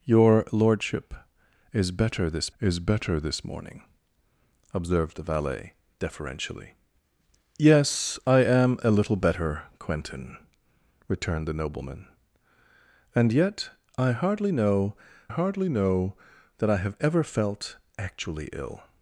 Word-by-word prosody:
"Your 115 -2 +7
lordship 110 -1 +1 0.6
is 90 -2 +1
better 100 -3 -1
this - - -3
is 85 -2 +1
better 90 -4 -1
this - - -4
morning," - - -12 0.9
observed 85 -3 -1
the 80 - -10
valet, 75 -4 -4 0.3
deferentially. - - -8 0.8
"Yes, 150 -2 +5
I 130 0 +8
am 125 0 +5
a 115 - +5
little 105 +1 +3
better, 85 -4 -1
Quentin," 65 -2 -8 0.7
returned 80 0 -3
the 80 - -3
nobleman; 75 -1 -8 1.1
"and 115 -2 +5
yet 180 - +1 0.3
I 130 0 +2
hardly 200 - 0
know 100 - +1 0.3
hardly 190 +2 -2
know 95 - 0 0.4
that 110 - +1
I 105 - +3
have 100 +2 -4
ever 155 +2 +3
felt 105 -6 -4 0.2
actually 75 -3 -8
ill. - - -10
105 Hz, 115 wpm, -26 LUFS, 85-125 Hz, 1.1 s, I